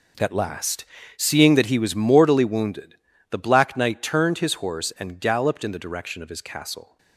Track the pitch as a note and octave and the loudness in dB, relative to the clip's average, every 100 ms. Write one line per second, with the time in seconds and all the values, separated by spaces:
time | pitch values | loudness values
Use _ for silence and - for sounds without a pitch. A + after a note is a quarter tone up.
0 | _ - G#2+ F#2+ F2 D2+ - - - - | _ -6 -4 -2 -6 -6 -8 -8 -12 -20
1 | - - - D3 D3+ C#3+ A2+ B2 A2 G2 | -20 -6 -2 6 6 6 2 0 -2 -2
2 | A2 C#3 D#3 C3+ A#2+ A2 G#2+ F#2+ - _ | 4 6 6 4 2 0 -4 -6 -16 _
3 | _ _ _ G2 A2 B2+ C3+ C3 A#2+ A2 | _ _ _ -8 2 4 4 0 -2 -2
4 | - D#3 E3 E3+ D#3+ - F#2+ E2 - - | -4 -2 -2 -2 -4 -4 -6 -6 -8 -10
5 | F#2+ F2+ A2+ A#2 C#3 D3 A2 F#2 E2+ F2 | -12 -4 -2 0 -2 -4 -8 -8 -10 -10
6 | - F2 D#2+ E2 - E2 - - - _ | -10 -14 -12 -14 -12 -14 -12 -14 -16 _
7 | _ | _